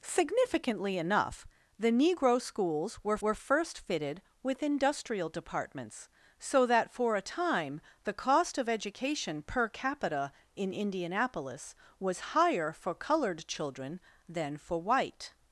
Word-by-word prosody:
Significantly 325 - +1
enough, 175 +5 +1 0.3
the 230 +2 +3
Negro 260 -2 +5
schools 180 -3 -2
were 210 +1 +1
were 215 0 +1
first 300 +9 +1
fitted 155 -3 -3 0.2
with 265 +2 -2
industrial 275 - +1
departments, 165 -1 -7 0.3
so 265 -3 +5
that 235 -2 +5
for 235 -4 +1
a 195 - 0
time 190 - -1 0.2
the 210 -1 -4
cost 300 +5 +4
of 265 -3 -1
education 210 - -2
per 235 +7 +1
capita 190 - -2 0.2
in 190 -1 -3
Indianapolis 185 - -3 0.2
was 185 +3 -3
higher 305 - +4
for 175 +1 -5
coloured 220 - 0
children 140 +2 -6 0.3
than 160 -4 -5
for 165 +3 -4
white. 245 +8 0
210 Hz, 130 wpm, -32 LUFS, 170-265 Hz, 0.3 s, Negro